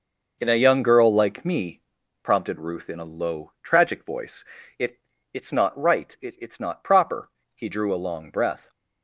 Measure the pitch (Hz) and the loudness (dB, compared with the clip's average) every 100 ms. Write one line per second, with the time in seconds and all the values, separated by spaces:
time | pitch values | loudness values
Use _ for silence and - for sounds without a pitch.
0 | _ _ _ _ 117 117 131 135 120 120 | _ _ _ _ 0 4 4 4 4 6
1 | 117 104 104 101 175 165 90 - _ _ | 6 4 0 -2 -4 -4 -6 -12 _ _
2 | _ _ - 101 92 90 80 85 - 82 | _ _ 0 0 0 -6 -6 -8 -10 -10
3 | 82 82 85 80 78 _ - 170 170 95 | -10 -6 -6 -6 -12 _ 2 2 2 -2
4 | - 65 57 - - - - _ 120 _ | -8 -8 -8 -14 -16 -20 -20 _ -8 _
5 | _ _ _ 131 - 135 98 - 156 131 | _ _ _ -12 -4 0 0 0 0 0
6 | 76 - 123 - 117 - 95 - - 190 | -4 -14 -14 -14 -14 -8 -8 -8 4 4
7 | 180 - - _ _ _ 107 107 104 92 | 4 -6 -10 _ _ _ -6 -2 -2 -2
8 | 90 82 78 98 113 - _ _ _ _ | -4 -6 -6 -2 -2 -4 _ _ _ _